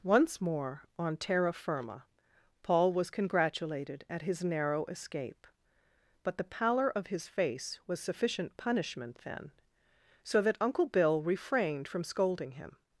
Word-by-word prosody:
Once 230 - +5
more 145 -6 -3
on 165 -2 -1
terra 180 +1 +2
firma 140 - -5 0.6
Paul 175 +1 +5
was 180 0 0
congratulated 160 -7 0
at 170 -1 -6
his 180 0 -2
narrow 150 -3 +1
escape 175 - -8 0.8
but - - -3
the - - 0
pallor 245 +4 +2
of 205 -7 -3
his 175 -2 -5
face 135 -5 -2
was 175 -1 -3
sufficient 230 +6 -2
punishment 145 - -2
then, - - -10 0.7
so 215 - +4
that 220 0 +4
Uncle 265 +11 +3
Bill 160 - +4
refrained 175 - 0
from 180 -2 -4
scolding 180 -4 0
him. 150 +4 -15
175 Hz, 140 wpm, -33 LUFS, 155-195 Hz, 0.8 s, Once